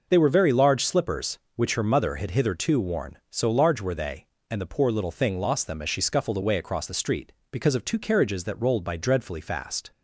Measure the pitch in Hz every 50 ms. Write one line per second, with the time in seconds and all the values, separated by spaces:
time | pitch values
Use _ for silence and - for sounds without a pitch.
0 | _ _ 185 175 156 143 135 190 196 156 123 123 135 143 139 127 - - - 185
1 | 170 - 80 69 - - - _ _ _ _ - 120 117 - 123 104 107 120 143
2 | 110 76 71 71 90 92 85 127 123 110 90 - - - 151 127 98 87 85 78
3 | 67 71 - _ _ _ - - - 113 113 127 151 170 151 107 98 92 87 78
4 | 78 73 67 69 _ _ _ _ _ _ 113 101 92 - - - 139 123 110 107
5 | 95 87 - - 135 110 95 90 95 110 139 131 - - 80 78 76 - - 95
6 | - - - 143 - - 104 98 92 107 104 87 - - 95 82 - - - -
7 | - - - 76 - _ _ _ _ _ - 123 - 156 127 120 - - - 220
8 | - - 220 202 139 98 101 92 87 110 98 - 113 127 127 107 85 87 87 82
9 | 82 123 131 131 - - 87 80 - - 85 69 - - - - - - _ _